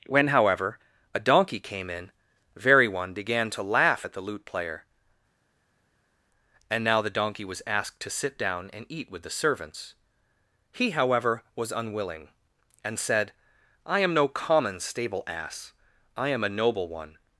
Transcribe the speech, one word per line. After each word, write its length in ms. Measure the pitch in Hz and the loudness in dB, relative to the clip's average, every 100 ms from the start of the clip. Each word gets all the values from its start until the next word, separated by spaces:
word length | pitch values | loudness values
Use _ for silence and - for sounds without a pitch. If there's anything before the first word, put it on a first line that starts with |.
| - | 4
When, 200 | 139 143 | 4 6
however, 520 | 139 104 92 95 - _ _ _ | 6 6 4 0 -4 _ _ _
a 60 | - | -2
donkey 400 | 107 156 190 - | 6 6 6 -4
came 300 | - 98 92 | -8 -8 -8
in, 220 | 87 92 _ _ _ _ | -10 -12 _ _ _ _
very 320 | - 120 139 117 | -2 6 6 6
one 260 | 92 92 | 0 -4
began 360 | 92 101 117 110 | -6 -2 0 0
to 120 | 110 | -4
laugh 420 | 98 117 165 135 | 0 4 4 2
at 100 | 95 | -6
the 80 | - | -8
lute 240 | 95 104 | -8 -10
player. 400 | - 92 85 80 _ _ _ _ _ _ _ _ _ _ _ _ _ _ _ _ _ _ _ | -8 -6 -6 -10 _ _ _ _ _ _ _ _ _ _ _ _ _ _ _ _ _ _ _
And 120 | 113 | -2
now 180 | 113 110 | 2 2
the 100 | 107 | 0
donkey 340 | 98 107 104 | -2 -4 -4
was 160 | 98 92 - | -10 -10 -4
asked 340 | 104 - _ | -4 -4 _
to 80 | 101 | -10
sit 280 | - 139 - | -6 -6 -4
down 320 | 101 90 95 | -6 -4 -10
and 140 | 104 117 | -16 -14
eat 220 | 160 - | -12 -12
with 120 | 92 | -12
the 80 | 82 | -10
servants. 640 | - 160 135 80 - - _ _ _ _ _ _ _ _ | -2 -2 -2 -8 -14 -20 _ _ _ _ _ _ _ _
He, 200 | - 247 | -4 -2
however, 520 | 156 127 123 117 113 _ | 0 2 2 0 -2 _
was 160 | - 110 | -8 -6
unwilling, 580 | 113 113 107 95 80 76 _ _ _ _ _ | -4 -4 -6 -6 -8 -16 _ _ _ _ _
and 140 | 107 113 | -8 -6
said, 340 | - 113 104 _ _ _ _ _ | 0 0 0 _ _ _ _ _
"I 140 | - 190 | -4 0
am 140 | 185 | 2
no 140 | 160 139 | 4 2
common 520 | - - 160 113 92 | -2 2 4 4 -4
stable 440 | - - 120 95 - | -8 -4 -4 -4 -6
ass, 460 | 82 80 - - _ _ _ _ | -8 -8 -12 -18 _ _ _ _
I 140 | - 135 | -6 -2
am 140 | 127 | 0
a 60 | 104 | -2
noble 380 | 101 117 104 87 | 2 0 0 -6
one." 300 | 82 78 80 _ | -8 -12 -18 _